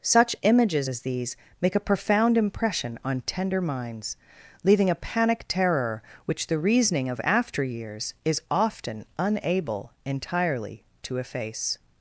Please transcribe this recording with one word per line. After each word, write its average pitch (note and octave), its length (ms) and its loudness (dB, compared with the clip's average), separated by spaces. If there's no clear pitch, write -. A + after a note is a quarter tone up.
Such - 400 4
images G3 480 4
as B2+ 140 -4
these B2 340 -4
make F#3 140 2
a G3+ 60 4
profound G#3+ 560 2
impression G3+ 640 -2
on C3 200 -2
tender F#3+ 380 -2
minds, A#2+ 560 -4
leaving F#3+ 260 6
a F3 60 4
panic A3+ 540 -2
terror C#3+ 540 0
which - 220 -4
the D#3+ 120 0
reasoning F3+ 500 2
of B2 140 -4
after F#3+ 400 0
years A2+ 500 -8
is D#3+ 180 0
often D3 540 -2
unable F3 760 -2
entirely C3+ 760 -4
to B2+ 140 -6
efface. A#2+ 600 -6